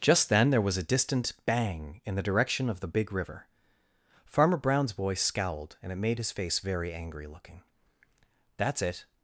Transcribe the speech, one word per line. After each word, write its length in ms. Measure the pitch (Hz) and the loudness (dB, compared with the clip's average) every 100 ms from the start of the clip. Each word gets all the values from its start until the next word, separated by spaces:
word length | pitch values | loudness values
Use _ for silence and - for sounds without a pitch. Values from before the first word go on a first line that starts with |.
Just 280 | - 170 - | 6 4 6
then 200 | 107 131 | 4 6
there 120 | 127 | 4
was 160 | 98 95 | 2 0
a 60 | |
distant 500 | 87 120 - 131 117 - | 0 0 2 -2 -2 -4
bang 560 | - 117 110 80 76 80 - | -2 0 0 -4 -8 -10 -4
in 100 | 95 | -2
the 60 | |
direction 480 | 95 98 127 - 127 | 2 2 2 0 -2
of 100 | 95 | -2
the 80 | 85 | -2
Big 240 | 110 107 | -2 0
River. 360 | 95 85 - - _ _ _ _ _ _ _ | -2 -4 -8 -18 _ _ _ _ _ _ _
Farmer 320 | _ - 160 170 | _ 2 4 4
Brown's 380 | 131 139 135 | 2 2 0
boy 200 | 104 98 | 0 -2
scowled, 600 | 95 - - 92 78 76 - | 0 -2 -2 -4 -4 -10 -12
and 100 | 90 | -8
it 60 | 92 | -2
made 200 | 110 117 | -2 -2
his 140 | 113 | -4
face 280 | - 87 - | -4 -4 -2
very 340 | 98 90 85 | -2 -2 -4
angry 340 | 82 82 76 73 | -6 -8 -10 -12
looking. 360 | 76 - 80 _ _ _ _ _ _ _ _ _ - | -14 -18 -20 _ _ _ _ _ _ _ _ _ -2
"That's 260 | 107 143 | -2 0
it 220 | 90 87 - _ | -4 -4 -16 _